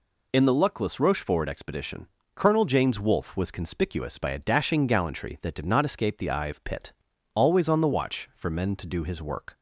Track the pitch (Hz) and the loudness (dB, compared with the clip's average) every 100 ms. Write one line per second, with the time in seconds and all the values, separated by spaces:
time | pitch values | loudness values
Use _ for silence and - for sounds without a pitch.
0 | _ _ _ 131 131 131 196 - 95 - | _ _ _ 2 4 4 2 0 -4 0
1 | 156 196 - 87 73 71 - 71 - - | 0 0 0 0 0 -6 -8 -8 -8 -12
2 | - _ _ - 208 214 185 131 131 104 | -16 _ _ 0 2 4 4 4 4 2
3 | 104 85 - - 92 - 82 - 190 76 | 2 2 0 -4 -2 -2 -6 -2 -2 -2
4 | 60 - 69 69 85 127 - 156 131 110 | -6 -4 -4 -4 0 0 2 0 2 2
5 | 82 67 - - 87 - 78 117 147 - | 0 -6 -10 -8 -8 -6 0 2 2 -2
6 | 107 - 87 71 76 73 - - - _ | -2 -2 -4 -2 -4 -8 -8 -8 -10 _
7 | _ _ _ 107 135 180 156 156 156 101 | _ _ _ 2 4 4 2 2 2 0
8 | 67 - - _ 85 80 95 98 82 87 | -2 -8 -10 _ -4 -2 -2 -4 -4 -4
9 | 80 80 76 62 - - | -4 -6 -6 -8 -10 -20